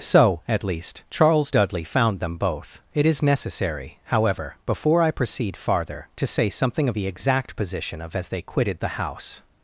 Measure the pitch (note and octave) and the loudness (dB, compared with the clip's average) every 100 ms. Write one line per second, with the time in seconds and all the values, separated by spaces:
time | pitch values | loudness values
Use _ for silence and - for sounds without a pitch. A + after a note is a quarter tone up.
0 | - E3+ A2+ F2 - A2 G2 E2 - - | 6 6 6 2 -2 -2 0 -4 -6 -12
1 | _ - D#3 D#3 C#3+ B2 G2 F#2 E2 C#3 | _ 2 4 4 2 2 2 0 -2 2
2 | A#2 F#2+ F2 E2+ F#2+ D2 - - _ D3+ | 2 2 -4 -2 -2 -2 -10 -20 _ 0
3 | D3+ D#3 C#3+ C#3 - - F2+ D2 D2+ - | 2 2 2 2 0 -2 -2 -4 -10 -16
4 | - A#2 A2 F#2+ D2+ - - - D3+ E3+ | -2 2 2 0 -6 -8 -4 0 2 4
5 | D#3+ - B2 - G#2+ - - F#2+ D#2+ D#2 | 2 0 -2 0 -2 -4 0 0 -2 -10
6 | - - C3+ - G#2+ - B2+ - C#3 G#2 | -12 -4 0 2 0 0 -2 0 0 0
7 | F#2+ F2+ C3+ C3 - - F2+ E2+ - D#2 | -4 -2 0 0 -2 -6 -4 -4 -6 -8
8 | E2 F#2+ F2 F#2 - - A2 F2 - - | -6 -6 -4 -8 -4 -2 -2 -2 -6 -4
9 | E2 - - - _ _ | -6 -6 -8 -10 _ _